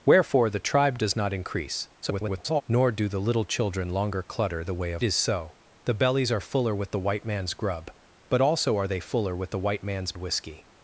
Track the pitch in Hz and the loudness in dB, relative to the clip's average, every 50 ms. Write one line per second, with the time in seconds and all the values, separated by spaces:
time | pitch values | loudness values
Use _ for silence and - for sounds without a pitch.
0 | - 135 160 185 165 - - 131 117 110 101 98 - - - 143 143 143 127 120 | 8 8 8 8 6 6 4 4 4 4 2 -2 -2 2 4 4 4 4 2 0
1 | 107 101 - 113 104 101 98 95 90 - - 92 76 71 - - - - - _ | 0 0 0 0 0 0 -2 -2 -4 -4 -4 -4 -4 -4 -8 -8 -10 -12 -14 _
2 | - - 98 95 104 104 95 90 - - 160 147 - - 113 123 131 127 110 107 | -6 -4 -4 -2 -2 -2 -4 -4 -2 -2 -2 -2 0 2 2 4 4 2 2 0
3 | 107 101 101 98 98 113 117 113 107 - - - 113 101 90 95 90 87 90 95 | -2 0 0 0 0 0 0 0 0 -2 -2 0 0 0 0 -2 -4 -2 -2 0
4 | 104 104 95 95 90 - - - 110 92 85 82 82 92 92 87 90 87 85 85 | 0 0 -2 -4 -6 -6 -2 -2 -2 0 -2 -4 -4 -4 -4 -4 -4 -4 -2 0
5 | 123 107 - - - - 104 90 80 80 - _ _ - - - - - 117 98 | 0 0 0 0 0 0 -2 -2 -4 -8 -16 _ _ -20 -20 -6 -4 -4 0 2
6 | 131 127 131 135 131 113 117 101 - - - 135 123 113 104 98 98 - - 101 | 2 2 2 0 0 0 0 -2 -2 -2 -2 0 0 0 0 -2 -4 -2 -4 -2
7 | 92 98 101 104 - 110 104 98 95 90 - - 113 101 87 82 82 - - - | 0 -2 -2 -2 -4 -4 -4 -4 -4 -6 -6 -4 -4 -4 -4 -4 -10 -14 -18 -20
8 | - - - _ - - 123 123 131 143 165 156 - 135 110 101 98 95 98 90 | -20 -20 -20 _ -4 0 2 4 4 2 2 0 0 0 0 0 0 0 -2 -4
9 | - - - 120 104 92 90 90 92 - - 98 92 101 104 101 - 101 98 95 | -4 -2 -2 0 0 0 -2 -4 -4 -4 -4 -2 0 -2 -2 -2 -4 -4 -4 -4
10 | 95 90 - 87 90 87 - - - 82 76 78 - - - - | -4 -6 -8 -8 -6 -4 -6 -6 -6 -10 -14 -14 -20 -20 -20 -20